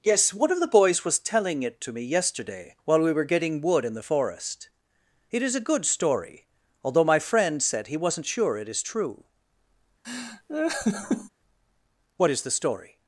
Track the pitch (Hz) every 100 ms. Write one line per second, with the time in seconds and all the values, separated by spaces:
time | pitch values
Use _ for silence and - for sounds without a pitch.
0 | 208 202 - 202 302 359 339 214 190 175
1 | 175 - - 220 190 147 123 - - 117
2 | 123 170 180 - 104 95 87 _ - 160
3 | 165 156 147 170 165 156 160 165 117 110
4 | - 147 117 85 - - - _ _ _
5 | _ _ _ 233 262 254 226 302 - -
6 | 165 120 80 - _ _ _ _ 135 160
7 | 160 156 - 226 185 151 - 113 107 151
8 | 170 165 - - 190 107 107 110 - 220
9 | 165 101 _ _ _ _ _ _ _ _
10 | 240 247 240 226 _ 311 320 - 220 196
11 | - 240 - _ _ _ _ _ _ _
12 | _ - 170 131 127 - 151 98 87 _